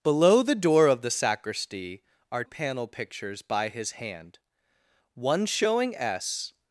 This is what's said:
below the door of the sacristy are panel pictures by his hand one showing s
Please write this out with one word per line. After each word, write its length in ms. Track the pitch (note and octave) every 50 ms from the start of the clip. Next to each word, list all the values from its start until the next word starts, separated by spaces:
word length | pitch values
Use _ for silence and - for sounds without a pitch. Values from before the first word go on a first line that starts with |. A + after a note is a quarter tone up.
| _
below 380 | D#3 D3 D3+ E3 F3+ G#3 B3
the 140 | B3+ B3 D4
door 320 | G#3+ F3 E3 D#3 D#3 D#3+
of 160 | C#3+ C3 A#2+ A#2+
the 80 | A#2+
sacristy 880 | - - C3+ A2+ G#2+ - - G#2+ G#2 - - _ G#2 F#2+ F#2 F2+ F#2 G2 _ _ _ _ _ _
are 120 | - B2 A#2+
panel 420 | _ - - D#3+ C3+ C3 B2+ A#2+
pictures 560 | G#2+ - - A2+ _ - - G#2+ G2+ G2+ G#2 -
by 240 | _ A#2 G#2 G#2+
his 240 | A2 A2 A#2 A2 -
hand 480 | - - A#2+ G#2+ F#2 E2 E2 E2+ - _ _ _ _ _ _ _ _ _ _ _ _ _ _ _ _
one 320 | B2 A#2+ C3 D3+ F#3 G#3+
showing 500 | G3+ - - G3+ A3 A3 A#3+ B3+ B3+ A3
s 580 | - B2+ A2+ F#2+ F#2 - - - - - - _ _ _ _